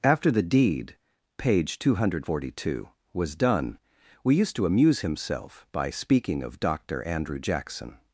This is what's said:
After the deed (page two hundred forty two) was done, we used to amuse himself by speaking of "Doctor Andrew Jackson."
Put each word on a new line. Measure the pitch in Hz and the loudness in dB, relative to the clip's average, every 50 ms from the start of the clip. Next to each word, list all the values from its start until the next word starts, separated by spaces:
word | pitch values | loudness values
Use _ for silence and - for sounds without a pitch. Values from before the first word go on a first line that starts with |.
| - | 6
After | 131 156 147 - 165 | 4 4 4 2 2
the | 117 107 | 2 2
deed | 90 87 131 135 135 101 78 64 60 - - _ _ _ _ _ _ _ _ | 0 2 4 4 4 4 2 -2 -6 -10 -16 _ _ _ _ _ _ _ _
(page | - - 135 104 90 80 - - | -4 0 2 2 2 2 -2 -6
two | - - 143 117 | -2 0 0 2
hundred | 92 113 98 - 78 | 2 0 0 0 -2
forty | 69 - 80 73 67 65 - - | -4 -4 -4 -4 -4 -8 -10 -6
two) | - 82 69 58 50 - _ _ _ _ | -6 -4 -4 -4 -8 -12 _ _ _ _
was | _ 90 87 76 71 | _ -4 -4 -4 -2
done, | - 123 127 113 80 67 58 58 - _ _ _ _ _ _ _ _ _ | 0 0 2 2 0 -2 -4 -8 -12 _ _ _ _ _ _ _ _ _
we | 127 139 | 2 4
used | 175 214 - - | 4 2 0 0
to | - 98 | -2 0
amuse | 85 90 113 147 160 143 - | 2 4 6 6 6 4 2
himself | - 85 76 - - - 78 60 - - - - - _ | -2 -4 -4 -4 -4 -6 -6 -6 -6 -14 -18 -20 -20 _
by | - 80 69 71 | -6 -4 -4 -4
speaking | - - - - 135 123 - - 82 69 | -6 -10 0 2 2 2 2 0 -4 -4
of | 64 60 64 - | -4 -8 -8 -4
"Doctor | - 85 78 76 _ - 78 64 53 | -2 -2 -2 -4 _ -8 -8 -6 -4
Andrew | 85 85 80 80 76 73 67 | -4 -4 -4 -4 -4 -6 -6
Jackson." | 64 - 87 71 - - - - 58 60 58 - _ _ | -4 -2 -2 -2 -4 -8 -14 -14 -14 -14 -16 -18 _ _